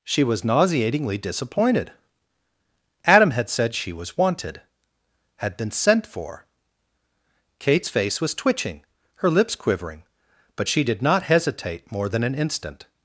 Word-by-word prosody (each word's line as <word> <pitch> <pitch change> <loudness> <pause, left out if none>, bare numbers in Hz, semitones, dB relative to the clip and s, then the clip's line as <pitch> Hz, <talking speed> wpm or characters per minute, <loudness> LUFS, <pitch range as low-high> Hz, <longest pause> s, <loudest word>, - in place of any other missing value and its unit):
She 145 - +1
was 115 -5 -1
nauseatingly 135 - +1
disappointed. 210 - -1 1.1
Adam 210 -4 +9
had 120 -1 -3
said 115 -2 -1
she 95 -6 -4
was 85 - -11
wanted, 185 -1 -1 0.8
had 105 -1 -6
been 110 -2 -6
sent 215 - +3
for. - - -12 1.1
Kate's - - +1
face 100 +8 -1
was 160 -1 -2
twitching, 260 - -2 0.3
her 185 - +1
lips 210 +7 +2
quivering, 80 -4 -4 0.5
but - - -3
she 150 - +2
did 120 -1 -3
not 185 +7 +3
hesitate 145 - -1
more 100 0 -3
than 115 +3 -2
an 125 +2 -1
instant. 150 +2 -5
135 Hz, 140 wpm, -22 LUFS, 105-175 Hz, 1.1 s, Adam